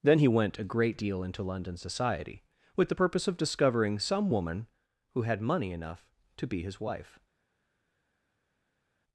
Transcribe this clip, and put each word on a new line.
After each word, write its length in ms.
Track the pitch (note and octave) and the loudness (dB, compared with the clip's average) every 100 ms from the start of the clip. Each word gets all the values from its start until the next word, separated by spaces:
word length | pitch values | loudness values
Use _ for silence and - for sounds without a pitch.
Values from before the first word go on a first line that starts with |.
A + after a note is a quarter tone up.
Then 160 | C#3 D#3 | 8 8
he 80 | C#3 | 8
went 320 | A2+ G#2 - | 6 2 -2
a 40 | |
great 360 | G2+ A2 A#2 G#2+ | -4 2 0 0
deal 260 | G#2 F#2+ | -2 -2
into 200 | F#2 F#2 | -4 -4
London 340 | F#2+ F#2 F2 F2 | -6 -4 -6 -8
society, 640 | F#2 - B2 E2 D#2+ - _ _ _ - | -10 -2 -2 -2 -6 -14 _ _ _ -2
with 120 | F3+ | -2
the 60 | |
purpose 340 | F#3+ F3+ F3+ - | 2 0 2 -2
of 100 | F3 | -2
discovering 640 | D#3 - C#3 A#2 G#2 G#2 | -4 2 2 4 0 0
some 340 | - G3 G3+ | -2 -2 0
woman 380 | A2 E2 F2 A#2 _ _ _ _ | 0 0 -6 -10 _ _ _ _
who 120 | C3 | -4
had 180 | A2+ G#2+ | -2 -2
money 320 | A2+ F3 F#2+ | -2 -2 -2
enough 380 | F2 D#2+ - _ _ _ - | -6 -10 -12 _ _ _ -10
to 100 | B2+ | -6
be 160 | F#2 | -6
his 180 | F#2 - | -6 -8
wife. 400 | A2+ A2 - _ _ _ _ _ _ _ _ _ _ _ _ _ _ _ _ _ _ _ _ | -8 -8 -12 _ _ _ _ _ _ _ _ _ _ _ _ _ _ _ _ _ _ _ _